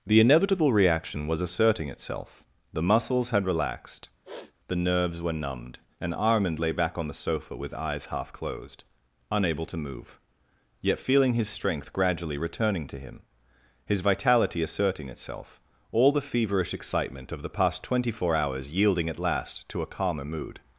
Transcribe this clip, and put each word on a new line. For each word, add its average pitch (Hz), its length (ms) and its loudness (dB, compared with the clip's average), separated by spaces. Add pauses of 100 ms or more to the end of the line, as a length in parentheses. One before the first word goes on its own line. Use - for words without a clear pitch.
The 107 120 8
inevitable 160 540 6
reaction 82 540 2
was 80 140 0
asserting 98 460 2
itself; - 560 -8 (300)
the 80 80 -2
muscles 117 480 2
had 101 160 2
relaxed, 78 640 -4 (580)
the 92 80 -2
nerves 87 440 0
were 85 120 -2
numbed, 67 480 -6 (200)
and 85 140 -2
Armand 101 460 2
lay 82 100 2
back 80 260 0
on 80 120 -2
the 76 120 -6
sofa 78 360 -2
with 69 180 -8
eyes 73 320 -4
half 67 260 -6
closed, 65 540 -8 (460)
unable 85 340 0
to 82 140 -6
move, 67 400 -8 (640)
yet 95 180 2
feeling 131 320 4
his 117 160 0
strength 80 460 -4
gradually 87 420 0
returning 85 520 -2
to 69 100 -8
him, 57 240 -12 (640)
his 98 160 0
vitality 101 600 2
asserting 80 460 0
itself, - 540 -10 (300)
all 127 200 6
the 143 80 2
feverish 101 540 0
excitement 73 580 -4
of 73 80 -8
the 78 80 -8
past 90 340 0
twenty 123 280 0
four 85 260 0
hours 69 340 -2
yielding 87 380 2
at 78 100 -6
last 82 520 -4
to 90 100 -4
a 76 60 -2
calmer 80 400 -4
mood. 73 340 -8 (180)